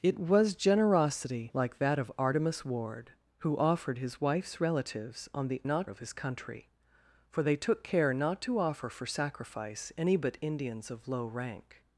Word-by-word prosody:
It 185 +2 +4
was 200 +3 +5
generosity 155 - +4
like 125 -2 0
that 140 +1 +3
of 135 - -4
Artemus 155 +5 +1
Ward, 115 -3 -6 0.3
who 155 -3 0
offered 150 -4 +2
his 125 -1 -6
wife's 150 +5 0
relatives 130 -9 -2
on 140 -2 -3
the 130 0 -3
not 150 +7 0
of - - -12
his 115 -2 -9
country, 130 -3 -8 0.6
for 160 - 0
they 145 -1 +3
took 225 +9 0
care 155 -8 +3
not 155 +8 0
to 245 -4 0
offer 150 -7 -1
for 125 - -9
sacrifice 115 -6 -5
any 180 +4 +4
but 140 -8 -1
Indians 135 -8 -5
of 115 -1 -11
low 125 -2 -3
rank. 120 -2 -9
140 Hz, 170 wpm, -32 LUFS, 125-165 Hz, 0.6 s, was